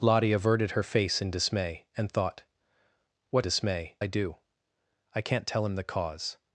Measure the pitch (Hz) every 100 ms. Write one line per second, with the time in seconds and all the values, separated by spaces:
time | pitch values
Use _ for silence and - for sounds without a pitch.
0 | 113 110 110 104 107 110 107 - 101 117
1 | 98 - 95 87 - 104 90 80 _ -
2 | 107 - 92 - _ _ _ _ _ _
3 | _ _ _ 127 - - 104 90 82 _
4 | 104 104 95 78 _ _ _ _ _ _
5 | _ 113 - 123 - 113 107 95 92 98
6 | 85 78 - - _